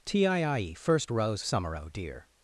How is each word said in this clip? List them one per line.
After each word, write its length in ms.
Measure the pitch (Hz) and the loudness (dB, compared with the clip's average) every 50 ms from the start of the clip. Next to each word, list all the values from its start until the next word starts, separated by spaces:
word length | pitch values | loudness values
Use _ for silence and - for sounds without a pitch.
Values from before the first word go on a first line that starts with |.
| _ | _
TIIE 680 | - - 202 190 190 185 175 160 147 143 123 98 80 82 | 0 2 4 4 4 4 2 2 0 0 0 -2 -4 -8
FIRST 360 | - - - 165 151 - - | -4 2 2 2 2 2 0
ROSE 340 | 120 113 107 110 107 98 - | 0 0 2 0 0 -2 -2
SUMMER. 320 | - - 104 87 82 80 | -2 0 0 0 -2 -4
"Oh 120 | 78 76 78 | -6 -8 -10
dear! 360 | - 104 90 76 65 - - _ _ _ | -8 -8 -8 -8 -10 -12 -16 _ _ _